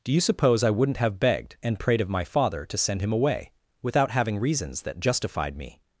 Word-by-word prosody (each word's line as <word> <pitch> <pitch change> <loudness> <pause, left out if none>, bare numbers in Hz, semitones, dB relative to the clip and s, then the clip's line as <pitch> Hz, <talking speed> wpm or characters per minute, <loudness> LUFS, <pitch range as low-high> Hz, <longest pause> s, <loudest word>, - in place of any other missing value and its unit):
Do 125 - -4
you 165 +5 +4
suppose 135 - +3
I 120 - +5
wouldn't 130 +5 +1
have 115 -5 -1
begged - - +1
and 115 -4 -3
prayed 115 0 +2
of 100 - -4
my 95 -2 -1
father - - -1
to - - -8
send 100 -2 +1
him 105 +2 -1
away, 130 +7 0 0.3
without 135 +2 +2
having 115 -5 0
reasons 125 - -2
that - - -8
justified 70 -1 -1
me? 70 -3 -14
115 Hz, 220 wpm, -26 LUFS, 100-130 Hz, 0.3 s, I